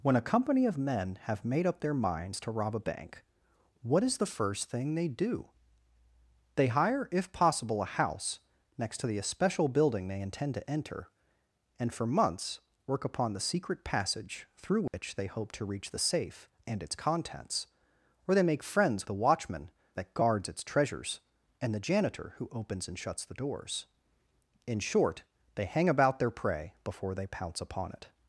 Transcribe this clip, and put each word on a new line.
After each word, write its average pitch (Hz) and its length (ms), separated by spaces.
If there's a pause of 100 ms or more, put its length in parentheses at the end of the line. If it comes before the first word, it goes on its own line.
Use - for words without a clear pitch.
When 135 140
a 120 60
company 262 440
of 180 140
men 104 440
have 107 220
made 147 220
up - 140
their 147 120
minds 95 480
to 117 100
rob 110 240
a 110 40
bank, - 440 (600)
what 143 200
is 254 140
the 208 80
first 101 420
thing 139 280
they 170 120
do? 180 420 (1040)
They 139 120
hire, 185 440
if 185 200
possible, 113 520
a 90 100
house 95 460 (400)
next 113 200
to - 80
the 107 120
especial 180 480
building 127 400
they 98 140
intend 117 340
to 104 120
enter, - 440 (680)
and 120 160
for 117 140
months 117 540 (260)
work 135 180
upon 120 280
the 98 60
secret - 440
passage - 640 (100)
through 214 240
which - 340
they 98 120
hope 110 240
to - 140
reach 101 260
the - 80
safe - 500 (160)
and 214 160
its 160 140
contents; - 720 (600)
or 185 60
they 196 100
make 156 200
friends 151 440
the 107 80
watchman 98 560 (240)
that - 200
guards 110 360
its - 140
treasures, - 580 (400)
and 117 120
the 107 60
janitor 135 560
who 117 160
opens 104 380
and 90 80
shuts - 260
the - 120
doors. - 500 (800)
In 110 140
short 127 440 (320)
they 107 80
hang 160 240
about 135 320
their 120 100
prey 85 440 (100)
before 98 280
they 95 140
pounce - 340
upon 87 300
it. - 180 (200)